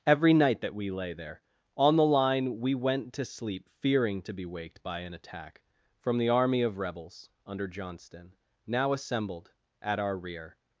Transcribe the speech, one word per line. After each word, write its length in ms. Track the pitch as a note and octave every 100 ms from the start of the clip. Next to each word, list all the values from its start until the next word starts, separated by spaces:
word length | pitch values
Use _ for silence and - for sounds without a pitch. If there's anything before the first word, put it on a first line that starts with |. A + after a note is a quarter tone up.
Every 280 | - D3 D#3+
night 280 | D#3+ C#3+ A2
that 120 | G2
we 160 | G#2 G2+
lay 240 | F#2+ F2+
there 300 | E2 D#2 D#2 _ _ _ -
on 180 | C#3+
the 100 | D#3+
line 540 | D#3 C#3+ C3 C3+ C3 A2+
we 140 | B2+
went 400 | C3+ C3 C3+ B2
to 100 | -
sleep 460 | B2 - A2+ F#2 _
fearing 540 | _ C#3 C#3 A2+ G2
to 100 | F2+
be 120 | F#2+
waked 360 | F2 E2+ E2 -
by 180 | F#2 F2
an 140 | F2
attack 480 | E2+ - E2+ D#2 - _ _ _ _
from 180 | - A#2+
the 100 | A#2
army 360 | A#2+ B2+ B2+
of 160 | A#2+ G2
Rebels 500 | F#2 E2+ E2 - - _
under 220 | - G2 G2
Johnston, 640 | F#2 F#2 E2+ - E2+ F2 _ _ _
now 280 | - A#2+ C#3
assembled 580 | C#3 - A#2 G#2 E2+ - _ _ _
at 200 | G#2 G#2
our 180 | G2+ F#2+
rear. 400 | F2 E2+ E2 _ _ _